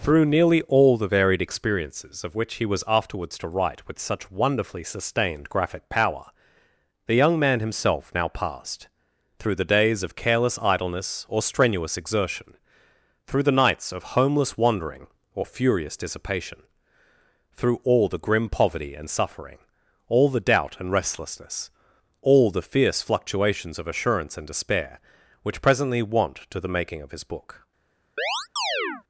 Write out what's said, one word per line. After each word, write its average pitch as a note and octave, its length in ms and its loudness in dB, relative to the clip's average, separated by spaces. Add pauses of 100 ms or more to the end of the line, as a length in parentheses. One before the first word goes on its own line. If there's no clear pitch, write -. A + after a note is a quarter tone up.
Through D#3 240 4
nearly E3 380 4
all C3+ 340 6
the G#2+ 100 -2
varied F#2+ 360 4
experiences - 800 -4
of E2 100 -10
which A2+ 200 -4
he - 100 -4
was G2+ 240 0
afterwards G#2+ 520 -2
to F2 80 -6
write F2+ 380 -4
with - 120 -14
such - 340 -8
wonderfully A2+ 500 -2
sustained F2+ 680 -6
graphic - 400 -4
power, G2 380 0 (800)
the A2+ 100 2
young D#3+ 220 4
man C3+ 220 2
himself G#2 540 -2
now F2 120 0
passed; - 640 -8 (500)
through G2+ 180 -2
the F2+ 160 0
days G#2+ 300 4
of F2 140 -6
careless A#2 420 0
idleness F#2 680 -2
or G#2+ 140 -2
strenuous G2 560 0
exertion; - 580 -4 (720)
through C#3 140 0
the C#3 100 2
nights C3 400 2
of - 240 -8
homeless C#3 400 2
wandering E2+ 500 0 (280)
or F#2 100 -4
furious G2+ 540 -2
dissipation; - 640 -8 (880)
through B2 320 0
all A#2+ 240 4
the F2+ 100 -4
grim A2 300 0
poverty D#2 460 -2
and D2+ 160 -12
suffering, C#2 480 -6 (500)
all C3 220 4
the B2+ 100 0
doubt F#2+ 400 2
and F#2 120 -4
restlessness, - 760 -4 (520)
all C3+ 280 6
the F2 120 -2
fierce B2 400 0
fluctuations G2+ 760 -2
of E2 80 -10
assurance E2+ 520 -4
and D#2 80 -12
despair, - 520 -4 (440)
which - 180 -8
presently B2+ 420 2
want G#2 480 -2
to - 80 -8
the F#2 140 -4
making E2+ 300 -4
of C#2+ 100 -16
his D#2 120 -14
book. - 420 -14 (1400)